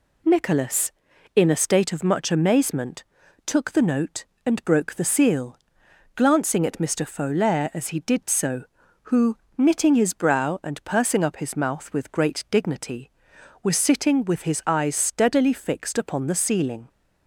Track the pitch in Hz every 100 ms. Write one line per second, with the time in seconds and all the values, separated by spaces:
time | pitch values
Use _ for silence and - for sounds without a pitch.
0 | _ _ 320 339 - 147 127 - - _
1 | _ _ _ - 170 151 - 190 190 165
2 | 180 190 - 160 175 254 269 139 123 -
3 | _ _ _ _ - 302 - 330 208 139
4 | 165 - - _ - 226 - 151 147 -
5 | 170 - 269 147 123 - _ _ _ _
6 | _ - 269 311 - 196 160 - 160 -
7 | 151 - 139 147 220 160 147 170 - 160
8 | - 254 - - 139 127 - _ _ _
9 | - 247 233 220 _ - 277 320 311 269
10 | 196 - 165 135 135 185 160 143 - 208
11 | 240 214 156 - 147 - 135 139 - 147
12 | - - 156 - - 208 190 131 - 120
13 | 131 _ _ - - _ 196 165 - 285
14 | 302 277 190 175 165 151 - 160 147 -
15 | - - 226 277 262 254 - - - -
16 | - 143 135 175 - 208 135 117 120 _
17 | _ _